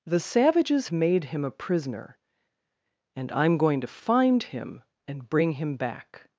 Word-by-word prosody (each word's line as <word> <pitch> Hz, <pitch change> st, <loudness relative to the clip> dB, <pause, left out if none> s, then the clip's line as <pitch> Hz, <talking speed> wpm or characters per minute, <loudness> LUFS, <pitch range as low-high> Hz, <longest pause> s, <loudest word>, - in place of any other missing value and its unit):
"The 175 Hz, +1 st, +1 dB
savages 285 Hz, -, +2 dB
made 165 Hz, +1 st, +1 dB
him 145 Hz, +1 st, -6 dB
a 135 Hz, -, -4 dB
prisoner, 155 Hz, -7 st, -5 dB, 1.0 s
and 130 Hz, -1 st, -8 dB
I'm 160 Hz, +4 st, +3 dB
going 155 Hz, -3 st, +2 dB
to 125 Hz, -, -6 dB
find 250 Hz, -, +2 dB
him 125 Hz, -, -11 dB, 0.3 s
and 140 Hz, -4 st, -11 dB
bring 160 Hz, +4 st, +2 dB
him 150 Hz, -1 st, -5 dB
back." 125 Hz, -3 st, -9 dB
160 Hz, 150 wpm, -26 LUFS, 140-190 Hz, 1.0 s, I'm